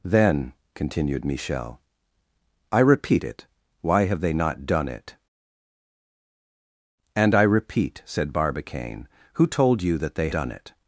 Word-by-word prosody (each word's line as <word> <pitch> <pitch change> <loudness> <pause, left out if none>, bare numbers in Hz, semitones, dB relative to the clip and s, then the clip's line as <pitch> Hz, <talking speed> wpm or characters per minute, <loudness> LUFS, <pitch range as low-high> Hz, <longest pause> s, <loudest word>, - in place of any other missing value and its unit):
"Then," 95 - +3 0.2
continued 70 -4 -3
Michel, 70 -2 -5 0.9
"I 110 - +4
repeat 135 +2 +5
it, - - -10 0.4
why 100 -1 +3
have 95 -4 -2
they 85 -3 0
not 80 -3 -2
done 75 0 0
it?" - - -12 2.0
"And 105 -1 +4
I 100 - +7
repeat," 110 +1 +1
said 75 -1 -4
Barbicane; 70 -5 -4 0.3
"who 165 - +5
told 130 - +2
you 85 -3 0
that - - -5
they 80 -1 -1
done 80 -7 -3
it?" - - -15
85 Hz, 130 wpm, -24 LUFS, 70-105 Hz, 2.0 s, I